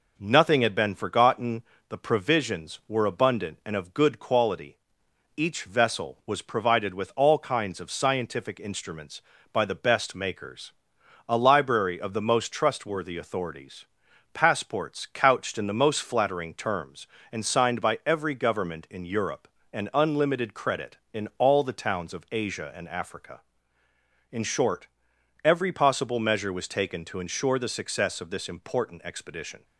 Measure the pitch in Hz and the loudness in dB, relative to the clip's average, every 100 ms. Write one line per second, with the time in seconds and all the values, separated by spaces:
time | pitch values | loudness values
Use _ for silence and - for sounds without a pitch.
0 | _ _ 101 135 165 147 113 98 107 90 | _ _ 6 6 8 6 4 2 0 0
1 | 98 117 123 - 120 113 _ _ _ 107 | 0 6 6 4 -4 -6 _ _ _ -12
2 | - 113 92 160 117 90 80 - _ 110 | -2 0 2 0 0 -6 -8 -18 _ 0
3 | 104 87 131 120 87 78 - 104 87 - | 0 2 2 2 -4 -10 -6 -6 -6 2
4 | 147 117 - 127 113 85 71 _ _ _ | 2 0 0 2 2 -2 -10 _ _ _
5 | _ _ _ - 165 - - 110 113 - | _ _ _ -6 -4 -4 -4 2 2 0
6 | 76 - - 101 - 117 113 117 101 90 | -10 -12 -8 -8 -4 -2 2 2 0 -6
7 | 92 - 143 151 - 123 101 - 85 - | -8 2 4 4 0 -2 -2 -6 -10 -2
8 | 139 135 113 123 - 98 104 95 - 80 | 0 0 -2 -6 -8 -10 -10 -8 -10 -12
9 | 76 - _ _ _ 110 104 92 123 113 | -14 -18 _ _ _ 0 0 0 2 2
10 | - 92 95 87 69 - - _ _ _ | 0 -6 -6 -6 -14 -16 -20 _ _ _
11 | _ - - 117 127 143 135 117 92 87 | _ -20 -2 4 6 6 4 0 0 -2
12 | 98 104 107 117 - - 151 - 104 98 | -4 -2 2 2 0 0 0 0 -8 -6
13 | 90 85 78 95 87 85 67 - - _ | -6 -8 -6 -6 -6 -10 -18 -20 -20 _
14 | _ _ _ - 160 147 - 104 80 - | _ _ _ 2 2 2 -4 -6 -6 -10
15 | - - 135 127 - - 101 107 147 143 | -14 4 6 6 0 -4 -4 2 2 2
16 | - 120 98 90 82 - 113 98 69 69 | -2 0 0 -2 -8 -6 -4 -4 -6 -16
17 | - - - 113 104 135 123 120 110 113 | -20 -20 -10 -6 0 2 2 2 0 0
18 | - 160 151 131 120 107 87 80 - 95 | 0 0 -2 0 0 0 -4 -6 -12 -12
19 | 87 101 92 69 _ _ _ 107 104 143 | -4 -2 -2 -6 _ _ _ -8 -2 0
20 | 156 147 143 127 113 - - 87 69 - | 2 2 0 0 -4 -4 -4 -4 -8 -16
21 | _ 110 104 _ 127 143 131 - 110 92 | _ -8 -8 _ 4 4 2 -4 -2 -2
22 | 85 - _ 113 107 90 76 82 87 87 | -4 -12 _ -4 -4 -6 -10 -12 -10 -8
23 | - - - 64 _ _ _ _ _ _ | -8 -12 -18 -20 _ _ _ _ _ _
24 | _ _ _ 120 107 - 120 90 - _ | _ _ _ -6 -4 0 0 0 -10 _
25 | _ _ _ _ 151 170 185 - 139 131 | _ _ _ _ 2 4 0 4 2 4
26 | 120 120 110 107 101 90 - - 98 87 | -2 0 2 2 0 -6 -4 -2 -2 -4
27 | 80 95 90 - 135 131 120 - - - | -8 -8 -6 -2 0 0 -2 -6 -6 -2
28 | 98 - 85 95 - 85 - 127 - 85 | -2 -2 -8 -8 -8 -12 -4 -4 -4 -8
29 | 87 - - 80 76 - _ | -12 -12 -12 -12 -12 -14 _